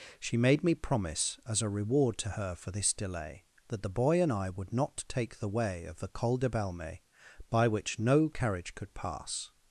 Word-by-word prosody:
She 120 Hz, -, -2 dB
made 130 Hz, +6 st, +6 dB
me 170 Hz, -2 st, +5 dB
promise, 85 Hz, -, -1 dB
as 110 Hz, -1 st, +2 dB
a 110 Hz, -, -1 dB
reward 115 Hz, +5 st, +2 dB
to 110 Hz, -, -2 dB
her 95 Hz, -3 st, -5 dB
for 95 Hz, -, -10 dB
this 100 Hz, -1 st, +3 dB
delay, 85 Hz, -7 st, -8 dB, 0.2 s
that 110 Hz, -4 st, -7 dB
the 110 Hz, -, -3 dB
Boy 145 Hz, -, +4 dB
and 170 Hz, -5 st, +4 dB
I 95 Hz, -5 st, -2 dB
would 95 Hz, +2 st, -9 dB
not 135 Hz, +5 st, -1 dB
take 120 Hz, -5 st, -4 dB
the 105 Hz, -, -4 dB
way 100 Hz, -6 st, -2 dB
of 80 Hz, -, -13 dB
the 95 Hz, -, -6 dB
Col 120 Hz, +5 st, 0 dB
de 130 Hz, 0 st, +1 dB
Balme, 90 Hz, -8 st, -5 dB, 0.5 s
by 115 Hz, +1 st, +5 dB
which 110 Hz, -2 st, -1 dB
no 140 Hz, +8 st, +5 dB
carriage 105 Hz, -, -3 dB
could -, -, -12 dB
pass. -, -, -6 dB
110 Hz, 205 wpm, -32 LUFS, 95-125 Hz, 0.5 s, made